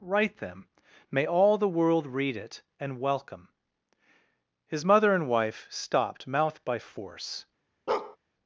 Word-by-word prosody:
'Write 205 +3 0
them; 90 +2 -12 0.4
may 135 0 +2
all 200 +5 +5
the 210 -1 +2
world 165 -3 +2
read 135 0 -2
it, 100 - -12 0.2
and 135 -3 -7
welcome!' 135 -9 -4 1.2
His 155 +2 -5
mother 205 +2 +7
and 170 -6 +1
wife 115 -2 -1
stopped - - -2
mouth 155 +3 -1
by 120 -2 -3
force. - - -10
145 Hz, 130 wpm, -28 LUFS, 130-185 Hz, 1.2 s, mother